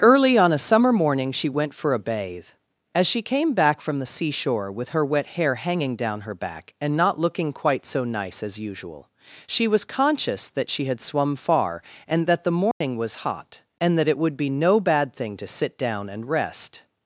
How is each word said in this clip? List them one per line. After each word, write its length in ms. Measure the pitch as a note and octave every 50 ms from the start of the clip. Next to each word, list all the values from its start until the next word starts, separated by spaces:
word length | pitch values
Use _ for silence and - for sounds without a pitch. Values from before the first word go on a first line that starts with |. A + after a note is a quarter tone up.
Early 340 | - A3+ C4 C#4 C4+ C4 B3+
on 160 | A3 F3+ F3
a 60 | D#3+
summer 340 | C3+ - - A3 A3+ A#3+ B3+
morning 400 | B3 G3+ E3 D3 C#3 C3+ C3 C3
she 160 | C3 - -
went 280 | D3 B2+ C#3+ D3+ D3 C#3
for 180 | - - D3+ C3
a 60 | A2
bathe. 480 | F#2+ A2+ A2+ G#2+ G2 F2+ F2+ F2 - - _ _ _ _ _ _ _ _ _
As 100 | F3 F#3
she 160 | - - A#3+
came 320 | A3 - B3+ C#4 D#4 E4 B3
back 280 | F#3+ D#3+ D3 D3+ -
from 180 | - - C#3+ C#3
the 80 | C3
seashore 640 | - - - E3+ D3+ C#3 - - D3 B2 G#2+ G2 G2
with 180 | G2 A2 B2 -
her 160 | - D#3+ D3+
wet 220 | C#3 D3 D3 -
hair 260 | - - F3 E3 C#3+ B2+
hanging 420 | A2+ - F3 F3 F3 D3 C3 B2
down 260 | A2 A#2+ A2 G#2+ G#2+
her 120 | G#2 A2 G2+
back 400 | F#2 G2 F2+ E2 D#2+ - - _ _
and 160 | D3 D3 D3
not 220 | D#3 E3+ G3+ - -
looking 340 | D#3+ E3+ - - E3+ D3+ C3+
quite 320 | - - D3+ C#3 - -
so 180 | - - C#3 B2
nice 380 | A#2+ A2+ G#2+ G2 F#2 - -
as 160 | G#2+ G#2 G2+
usual, 520 | G#2+ G#2+ G#2 F#2+ - - F2 D#2 D2 C2 _ _ _ _ - - - -
she 220 | - - - A#3
was 180 | A3 G#3 G#3 -
conscious 640 | - - - C4+ D4 D#4 - - - G2+ G2 - -
that 220 | _ C#3 A#2+ -
she 140 | - - C#3+
had 140 | C3+ B2+ A#2
swum 360 | - - - C#3+ C#3+ C#3+ C#3+
far 480 | C3+ - - E3 C#3+ G#2+ F2 E2+ E2+ _ - - - -
and 180 | - D#3+ E3+ E3
that 180 | E3+ F3 E3 _
the 80 | F3
morning 460 | E3+ F3 F#3+ A3 A#3 _ D#3+ C3 B2
was 240 | A2+ A#2 A2 - -
hot, 400 | - C#3 G2+ D#2 - _ - - _ _ _ _
and 180 | E3+ F3 E3+ E3
that 80 | D3+
it 100 | D3+ C#3+
would 180 | C3 D#3+ D#3+ C#3+
be 140 | C3 D3+ C#3
no 300 | C3+ C#3 D#3+ F3 G3+ A3+
bad 340 | F#3 F3+ D#3 D3 D3 B2+ _
thing 240 | - B2 G#2+ G2+
to 80 | F#2+ G#2
sit 320 | - - - D3+ C3+ _
down 320 | - C3 A#2+ A2 G2+ G2+ G2+
and 180 | G2 G#2+ A2+
rest. 540 | B2+ D#3 D3+ A2 E2 - - - - - - _ _ _ _ _